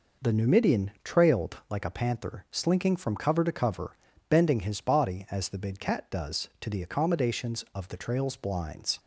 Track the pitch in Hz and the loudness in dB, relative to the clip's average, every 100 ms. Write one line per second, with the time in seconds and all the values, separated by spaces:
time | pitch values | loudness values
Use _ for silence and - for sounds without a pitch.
0 | _ _ 120 110 113 190 226 113 98 - | _ _ 0 2 4 4 4 2 0 -8
1 | - - 170 110 80 - _ 104 95 - | 0 4 6 4 -2 -10 _ -6 -6 -2
2 | 120 120 - - - - - 180 190 180 | -2 -2 -6 -10 -10 -4 0 2 2 0
3 | - 104 - 160 165 - 117 92 - _ | -2 0 0 2 0 0 -2 0 -10 _
4 | _ _ _ 160 170 120 95 104 - 151 | _ _ _ 4 6 2 0 -4 0 2
5 | 113 92 - 101 - 95 98 95 - 240 | 2 -4 -6 -6 -4 -6 -6 -6 -4 -4
6 | _ 92 73 - - _ - 101 87 - | _ -6 -4 -8 -10 _ -6 -6 -4 -2
7 | 165 170 123 - 117 113 - 98 90 - | 0 0 0 -2 -6 -8 -8 -10 -10 -10
8 | - 123 135 - 98 90 78 - - - | -4 -4 -4 -6 -4 -4 -4 -8 -8 -8